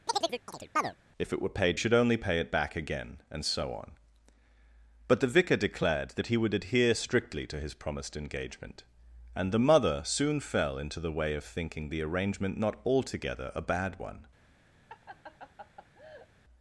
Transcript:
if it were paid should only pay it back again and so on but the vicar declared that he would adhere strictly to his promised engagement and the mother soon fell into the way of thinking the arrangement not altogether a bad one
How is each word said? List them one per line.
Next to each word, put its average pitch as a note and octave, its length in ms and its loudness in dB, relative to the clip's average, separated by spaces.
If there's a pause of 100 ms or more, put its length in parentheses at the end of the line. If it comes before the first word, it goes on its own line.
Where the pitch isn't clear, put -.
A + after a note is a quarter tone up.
(1200)
if - 140 -2
it - 80 -2
were F#2+ 80 -2
paid F2 300 4
should A2+ 180 2
only A#2+ 240 6
pay E2+ 220 0
it - 120 -2
back D#2 240 0
again D2+ 540 -6
and D#2 160 -8
so C2+ 280 -2
on G1+ 180 -12 (1160)
but C3 120 6
the C3 80 2
vicar C#3+ 300 4
declared D#2+ 540 0
that - 160 -4
he A#2 100 2
would A2 160 2
adhere A#2 400 4
strictly D2+ 540 0
to D2 120 -8
his D2 160 -8
promised C#2+ 420 -8
engagement - 680 -10 (520)
and F#2 160 0
the A2 80 4
mother A#2+ 440 6
soon D3 360 0
fell D2 400 -2
into D2 200 -6
the E2 120 -2
way D2+ 240 0
of D2 80 -6
thinking D#2+ 460 -8
the D#2 120 -2
arrangement F#2 560 -2
not G#2+ 260 -2
altogether D2+ 720 -2
a D#2+ 80 -4
bad F2+ 380 -2
one - 260 -12 (2250)